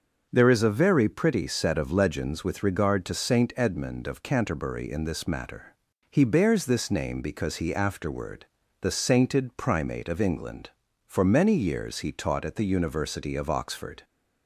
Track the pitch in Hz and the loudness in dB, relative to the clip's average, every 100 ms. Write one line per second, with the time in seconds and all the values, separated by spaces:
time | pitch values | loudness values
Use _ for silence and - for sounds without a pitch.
0 | _ _ _ 123 123 120 110 104 190 170 | _ _ _ 6 6 6 4 4 4 4
1 | 107 - 165 120 82 - 87 78 67 90 | 2 2 0 0 -4 -2 0 0 0 2
2 | 98 71 65 78 92 - 101 90 101 101 | 2 2 -4 -4 -4 -2 -2 2 2 0
3 | - 90 - 120 120 - 120 76 65 62 | -2 -6 0 2 2 0 -2 -2 -6 -8
4 | 62 65 - 131 104 73 67 60 60 73 | -8 -10 -4 -2 0 -4 -4 -6 -6 -4
5 | 78 78 - 69 60 57 - _ _ _ | -4 -4 -4 -4 -6 -14 -18 _ _ _
6 | _ - 127 151 214 226 139 120 - 90 | _ 2 4 4 4 2 2 -2 0 -2
7 | 65 64 76 - 80 - 82 76 101 - | -2 -6 -8 -4 -6 -4 -4 0 -2 -2
8 | 78 62 53 52 - _ _ _ 95 - | -8 -8 -10 -14 -20 _ _ _ -4 -2
9 | - 127 127 143 131 - - 87 67 60 | 2 4 4 0 -2 -6 -2 0 -2 -6
10 | 60 85 101 78 58 57 - _ _ _ | -6 0 0 0 -6 -12 -18 _ _ _
11 | _ - 92 127 208 196 92 62 55 - | _ 2 4 6 4 4 2 -2 -6 -6
12 | 76 - 90 71 78 - 101 92 82 76 | -8 -4 -2 -2 -4 -2 0 0 0 -2
13 | 73 - 73 69 73 69 - - - - | -4 -6 -6 -4 -2 -4 -4 -12 -12 -14
14 | _ _ _ _ | _ _ _ _